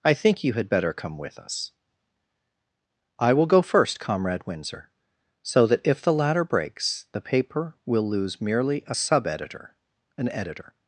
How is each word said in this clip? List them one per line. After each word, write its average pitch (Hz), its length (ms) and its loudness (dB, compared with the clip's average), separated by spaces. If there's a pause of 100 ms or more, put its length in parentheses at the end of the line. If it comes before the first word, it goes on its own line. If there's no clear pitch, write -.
I 156 100 4
think 208 300 0
you 131 100 0
had 104 160 -4
better 87 240 2
come 78 240 -10
with 73 200 -12
us. - 340 -12 (1500)
I 120 140 4
will 151 120 6
go 185 160 6
first, - 380 2
Comrade 95 480 -2
Windsor, - 420 -10 (540)
so 117 240 4
that 117 160 2
if 143 180 0
the 165 120 0
ladder 151 300 0
breaks, - 680 -4
the 104 100 -8
paper 151 540 -4 (100)
will 110 240 0
lose 98 320 -4
merely 127 460 -2
a - 80 -6
sub 131 340 0
editor, 76 480 -10 (420)
an 123 120 -4
editor." - 440 -10 (160)